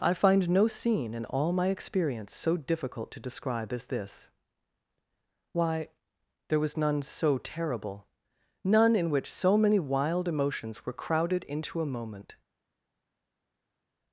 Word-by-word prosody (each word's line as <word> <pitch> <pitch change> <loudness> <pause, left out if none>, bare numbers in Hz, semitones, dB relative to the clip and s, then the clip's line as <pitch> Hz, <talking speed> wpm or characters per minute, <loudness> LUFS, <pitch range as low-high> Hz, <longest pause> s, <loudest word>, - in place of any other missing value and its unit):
I 175 +3 +4
find 190 -1 +5
no 195 +5 +6
scene 215 - -1
in 115 0 -5
all 145 +9 0
my 180 0 +2
experience 155 - -2
so 165 +1 0
difficult 135 -7 -4
to - - -11
describe 120 -3 -5
as 125 0 -5
this. 100 -4 -7 1.2
Why? 160 -2 0 0.6
There 155 - +3
was 150 0 -1
none 150 -2 +1
so 145 0 +1
terrible; 115 -11 -5 0.6
none 220 +4 +6
in 170 -6 +1
which 140 -2 0
so 195 +3 +4
many 210 -1 +5
wild 155 +3 0
emotions 140 -8 -2
were 125 - -6
crowded 170 +3 0
into 155 +3 -4
a 155 -3 -2
moment. 110 -5 -8
155 Hz, 135 wpm, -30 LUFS, 125-180 Hz, 1.2 s, no